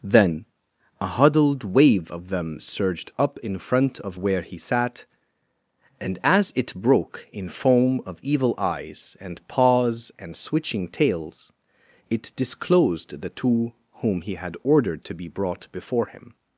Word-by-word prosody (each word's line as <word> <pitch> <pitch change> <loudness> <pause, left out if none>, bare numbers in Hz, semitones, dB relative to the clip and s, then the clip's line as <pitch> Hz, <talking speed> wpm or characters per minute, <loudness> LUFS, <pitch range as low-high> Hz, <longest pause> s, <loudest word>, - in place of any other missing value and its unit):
Then 100 -6 +5 0.5
a - - -2
huddled 145 0 +4
wave 100 - +5
of 85 +1 -11
them 85 -5 -4
surged 95 -4 -3
up - - +1
in 95 -1 -6
front 125 +8 0
of 95 -3 -9
where 95 0 0
he 85 - -13
sat, 120 +7 -2 0.9
and 95 -1 -5
as 195 +2 +5
it 130 -1 -1
broke 90 - +1
in 95 -3 -8
foam 130 +2 +3
of 95 -3 -11
evil 135 -3 +1
eyes - - -5
and 90 -3 -12
paws 125 -2 +3
and 85 -1 -12
switching 150 - -2
tails, 80 -1 -2 0.6
it 115 0 -3
disclosed 130 - +1
the - - -6
two 120 -2 0 0.3
whom 100 -6 0
he 95 +2 -6
had 90 -1 -9
ordered 135 - +3
to - - -7
be 85 +1 -10
brought 90 +1 -5
before - - -2
him. - - -20
110 Hz, 150 wpm, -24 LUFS, 90-130 Hz, 0.9 s, Then